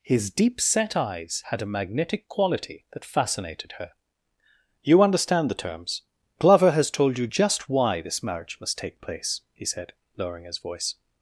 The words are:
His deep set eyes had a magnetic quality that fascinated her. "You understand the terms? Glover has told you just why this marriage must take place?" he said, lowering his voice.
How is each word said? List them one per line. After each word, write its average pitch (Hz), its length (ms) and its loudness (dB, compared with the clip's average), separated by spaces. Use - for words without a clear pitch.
His 107 300 0
deep 240 280 2
set - 360 0
eyes 92 540 -4
had 110 120 -4
a 107 40 -4
magnetic 101 640 -4
quality 165 640 -2
that - 100 -12
fascinated 101 720 -4
her. 87 180 -12
"You 170 220 8
understand 175 480 2
the - 40 -2
terms? 85 480 -8
Glover 185 320 8
has 147 180 2
told 135 300 2
you 120 80 0
just - 420 0
why 120 340 2
this - 200 -6
marriage 85 380 -8
must - 180 -6
take - 220 -10
place?" - 420 -8
he - 140 -12
said, - 280 -8
lowering 87 280 -8
his 87 160 -10
voice. - 360 -8